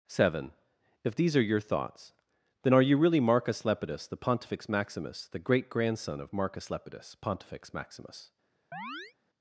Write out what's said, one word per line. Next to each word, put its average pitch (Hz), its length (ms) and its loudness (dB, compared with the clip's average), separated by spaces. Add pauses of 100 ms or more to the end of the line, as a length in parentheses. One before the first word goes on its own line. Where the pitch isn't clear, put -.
Seven, 80 460 0 (520)
If 113 100 -2
these 160 220 2
are 131 40 6
your 107 200 2
thoughts, - 520 -6 (500)
then 127 100 6
are 131 80 8
you 139 160 4
really 165 220 4
Marcus 120 440 2
Lepidus 90 460 -2
the 90 80 -8
Pontifex - 500 -4
Maximus, 101 600 -4
the - 120 -10
great 127 300 0
grandson 113 500 -2
of 69 140 -10
Marcus 95 360 -4
Lepidus, - 520 -10
Pontifex - 540 -8
Maximus. - 580 -14 (1080)